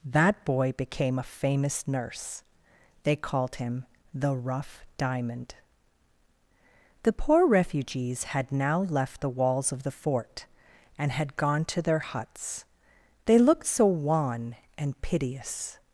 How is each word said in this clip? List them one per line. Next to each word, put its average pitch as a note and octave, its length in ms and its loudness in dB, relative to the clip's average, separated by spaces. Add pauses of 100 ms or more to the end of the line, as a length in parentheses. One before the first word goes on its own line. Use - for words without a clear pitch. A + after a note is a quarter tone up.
That D3+ 420 2
boy C3 300 2
became C3 440 -2
a B2+ 40 -6
famous C#3 640 -2
nurse; - 540 -6 (600)
they D3 120 2
called C3 420 -4
him B2 280 -6 (260)
the C#3+ 220 0
"Rough C3 500 -6 (140)
Diamond." B2 560 -4 (1500)
The A3+ 100 2
poor E4 320 6
refugees C#3 800 0 (100)
had C3+ 180 -2
now C#3 300 0
left D3+ 400 -2
the C#3+ 80 -2
walls B2+ 420 0
of C3+ 120 -8
the C#3 80 -2
fort - 560 -4 (520)
and D3 140 0
had C#3+ 240 -4
gone D3 300 0
to - 160 -4
their D#3+ 180 2
huts; - 640 -10 (600)
they A3+ 120 8
looked D4 280 6
so - 200 4
wan C#3+ 720 0 (220)
and C#3+ 240 -4
piteous. - 800 -4 (140)